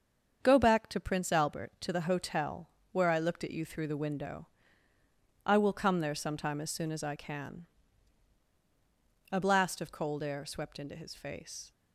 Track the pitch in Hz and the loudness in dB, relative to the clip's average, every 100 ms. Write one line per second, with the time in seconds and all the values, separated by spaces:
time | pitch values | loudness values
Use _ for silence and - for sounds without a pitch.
0 | _ _ _ _ 247 269 233 220 - 190 | _ _ _ _ 6 8 8 4 0 -8
1 | - 190 180 165 147 - - _ - 175 | -2 -2 2 2 2 -2 -12 _ -4 -2
2 | 165 180 - 170 143 - 165 _ _ 185 | 0 0 0 -2 -2 -6 -14 _ _ 2
3 | 175 160 160 - - - 160 - 156 147 | 2 4 0 -2 -6 -6 -6 -6 -4 -2
4 | 151 143 143 - 165 _ _ _ _ _ | -4 -4 -6 -10 -14 _ _ _ _ _
5 | _ _ _ _ - 208 208 190 202 180 | _ _ _ _ 4 6 4 2 2 2
6 | 151 147 156 151 151 147 156 - 160 156 | 0 -4 -6 -4 -4 -4 -6 -4 -4 -4
7 | 147 143 - 147 135 - 170 _ _ _ | -6 -6 -8 -10 -10 -14 -18 _ _ _
8 | _ _ _ _ _ _ _ _ _ _ | _ _ _ _ _ _ _ _ _ _
9 | _ _ _ 190 196 196 185 - 160 - | _ _ _ 0 4 4 2 -2 -10 -4
10 | 156 147 147 143 147 - 151 - 143 160 | -4 -2 -4 -6 -8 -10 -10 -10 -12 -12
11 | 156 - 143 - - - - _ _ | -14 -12 -10 -10 -12 -14 -14 _ _